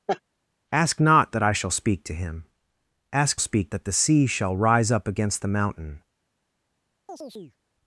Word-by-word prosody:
Ask 155 Hz, +2 st, +1 dB
not 155 Hz, 0 st, +5 dB
that 110 Hz, -2 st, -3 dB
I 105 Hz, 0 st, +3 dB
shall 95 Hz, -2 st, -3 dB
speak 95 Hz, +1 st, -2 dB
to 85 Hz, -, -10 dB
him, 80 Hz, -1 st, -10 dB, 0.7 s
ask 140 Hz, -6 st, +1 dB
speak 95 Hz, 0 st, -2 dB
that 100 Hz, -, -8 dB
the 100 Hz, -, -7 dB
sea 145 Hz, -, +4 dB
shall 95 Hz, -5 st, -2 dB
rise 115 Hz, +2 st, +3 dB
up 115 Hz, -3 st, -1 dB
against 105 Hz, 0 st, -3 dB
the 100 Hz, -, -5 dB
mountain." 90 Hz, -7 st, -5 dB
105 Hz, 145 wpm, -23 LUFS, 95-120 Hz, 0.7 s, not